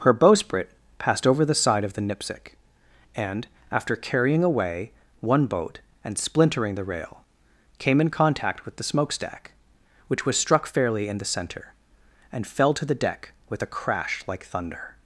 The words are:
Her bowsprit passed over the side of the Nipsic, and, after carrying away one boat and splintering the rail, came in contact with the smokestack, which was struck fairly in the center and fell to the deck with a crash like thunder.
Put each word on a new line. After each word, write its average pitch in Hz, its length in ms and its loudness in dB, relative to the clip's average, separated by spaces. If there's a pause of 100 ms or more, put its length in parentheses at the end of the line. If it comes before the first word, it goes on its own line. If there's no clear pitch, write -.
Her 127 140 6
bowsprit 160 500 4 (320)
passed - 300 0
over 139 180 4
the 147 80 0
side 107 300 2
of 101 100 -6
the - 80 -4
Nipsic, - 560 -6 (580)
and, 104 300 -4 (240)
after - 260 -2
carrying 139 480 0
away 101 500 -2 (260)
one 131 260 2
boat 90 360 -6 (220)
and 104 140 -6
splintering 143 560 2
the 98 100 -6
rail, 87 380 -8 (560)
came 139 240 4
in 160 80 2
contact 151 560 0
with - 120 -12
the - 60 -8
smokestack, - 680 -4 (560)
which - 180 -2
was 127 140 0
struck - 260 2
fairly 113 420 0
in 104 120 -4
the 95 60 -6
center - 500 -8 (560)
and 110 160 -6
fell 143 260 2
to 147 120 -4
the 143 100 0
deck - 380 -4 (140)
with - 140 -6
a 104 100 -6
crash - 540 -4
like 95 180 -8
thunder. - 520 -10 (100)